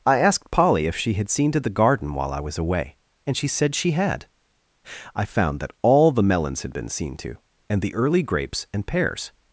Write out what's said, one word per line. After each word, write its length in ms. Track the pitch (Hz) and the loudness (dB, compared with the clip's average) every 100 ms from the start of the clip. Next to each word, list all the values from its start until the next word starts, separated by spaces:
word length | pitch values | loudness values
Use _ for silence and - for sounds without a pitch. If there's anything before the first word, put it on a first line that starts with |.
I 140 | - 131 | 2 4
asked 320 | 180 - - | 4 2 -2
Polly 360 | - 175 98 78 | 2 4 4 0
if 80 | |
she 180 | - 117 | -2 -2
had 160 | 98 101 | -2 -2
seen 220 | - 147 | 0 0
to 80 | 151 | 0
the 100 | 120 | -2
garden 440 | 101 113 139 73 | 2 2 2 -2
while 180 | 69 69 | -4 -4
I 80 | 71 | -4
was 180 | 73 78 | -6 -4
away, 380 | 82 90 69 _ _ _ - | -2 -2 -4 _ _ _ -6
and 100 | 131 | -4
she 100 | 143 | -4
said 280 | - 147 | 0 0
she 160 | - 175 | 0 -2
had. 340 | 156 190 - - _ _ _ _ _ - - - | 0 -2 -4 -10 _ _ _ _ _ -20 -18 -10
I 100 | - | -4
found 340 | 98 - 82 71 | -2 2 0 0
that 140 | 73 - | -8 0
all 280 | 117 139 160 | 4 6 6
the 120 | 123 | 4
melons 400 | 98 90 73 67 | 4 4 0 -4
had 100 | 71 | -8
been 160 | 67 58 | -8 -8
seen 280 | - 76 - | -8 -8 -8
to, 180 | 64 64 _ _ _ | -12 -14 _ _ _
and 120 | 104 | -2
the 140 | 101 | 0
early 280 | 107 135 175 | 0 2 0
grapes 440 | 139 80 69 - - | 0 -2 -2 -8 -6
and 140 | 104 - | -6 -4
pears. 460 | 175 160 - - _ _ | -2 -2 -4 -14 _ _